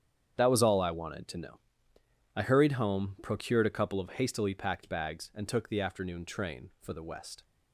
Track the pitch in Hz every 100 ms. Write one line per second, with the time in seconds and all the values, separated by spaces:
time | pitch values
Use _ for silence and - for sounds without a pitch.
0 | _ _ _ - 123 123 113 98 90 82
1 | 80 73 80 87 69 57 _ _ _ _
2 | _ _ _ - 107 135 147 127 107 98
3 | 98 98 - 104 - 117 107 - 101 98
4 | 90 - 127 - 101 95 98 87 - 87
5 | 78 82 - 107 101 120 - 107 95 -
6 | 92 87 85 - 92 65 87 _ - 82
7 | 82 78 - - _ _ _